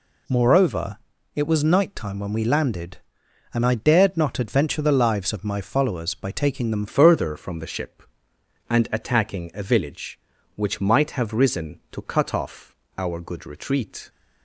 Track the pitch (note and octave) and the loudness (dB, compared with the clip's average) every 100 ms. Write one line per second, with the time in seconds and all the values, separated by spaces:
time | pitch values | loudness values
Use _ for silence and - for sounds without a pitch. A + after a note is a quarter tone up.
0 | _ _ _ B2+ A#2+ D#3+ F3 F#2+ E2+ G#2 | _ _ _ 2 6 6 4 0 -6 -10
1 | _ _ _ - D3 D#3+ D3+ F#3 F#3+ - | _ _ _ -4 0 2 4 2 0 -6
2 | G#2 G2 G2+ A2 A2+ D3 C#3+ F2 F2 - | -6 -4 -4 -2 0 0 0 -2 -8 -12
3 | _ _ _ _ _ A#2+ B2 A#2+ D3+ D#3+ | _ _ _ _ _ 0 0 2 4 6
4 | G3 E3 D3 - A#2 C3 D3+ - D3+ C#3 | 4 2 -2 -2 -2 0 0 0 0 2
5 | A#2+ G#2 F#2 G2 G#2 G2+ - C3+ C3+ F2 | 2 0 -4 -4 -4 -4 -2 -2 0 -2
6 | E2+ - F#2+ - C#3+ - A#2 G#2+ G#2 - | -6 -8 -8 -2 -2 0 -2 -2 -2 6
7 | D#3+ E3 D#2+ D2+ - E2+ E2 - C#2+ _ | 6 6 0 -4 -8 -8 -8 -8 -10 _
8 | - _ _ _ _ _ _ A#2 A2+ A2 | -20 _ _ _ _ _ _ 0 0 -4
9 | - A#2+ G#2 F#2+ E2+ G2+ G2+ A#2+ D2 D#2 | 0 0 0 -6 -8 -10 0 0 0 -10
10 | - - _ _ _ - G#2 - G2 B2 | -14 -14 _ _ _ -4 -4 0 2 2
11 | D3+ - A2 A2 C3+ F2+ D#2 E2 _ - | 2 -2 -2 2 0 0 -8 -12 _ -12
12 | - D#3 D3 G2 C#2 - - _ _ - | -4 -2 -2 -4 -6 -12 -20 _ _ -6
13 | F2+ E2+ E2+ F2 - D2 - C#3 A#2 - | -4 -6 -8 -10 -10 -14 -4 -2 -2 -12
14 | - _ _ _ | -20 _ _ _